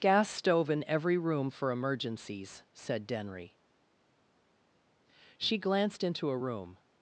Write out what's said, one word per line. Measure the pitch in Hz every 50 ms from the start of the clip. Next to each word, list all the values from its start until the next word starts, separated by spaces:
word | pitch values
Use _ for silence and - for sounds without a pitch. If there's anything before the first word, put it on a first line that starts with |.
"Gas | - 196 190 202 214 -
stove | - - - 190 170 170 160 143
in | 156 151 143
every | - 156 156 151 175 175
room | 180 165 165 160 143 135 135
for | - - 139 131
emergencies," | 123 123 127 135 139 120 139 120 113 110 - - 104 98 95 - - - - _ _
said | - - - 127 110 104
Denry. | - 120 110 104 101 95 90 87 - _ _ _ _ _ _ _ _ _ _ _ _ _ _ _ _ _ _ _ _ _ _ _ _ _ _ _ _ _ _ _ _ _ - - - - _
She | - - 226
glanced | 202 - 190 196 196 202 208 - -
into | - 175 165 - - 147
a | 131
room. | 127 127 127 120 104 92 87 92 _ _ _ _ _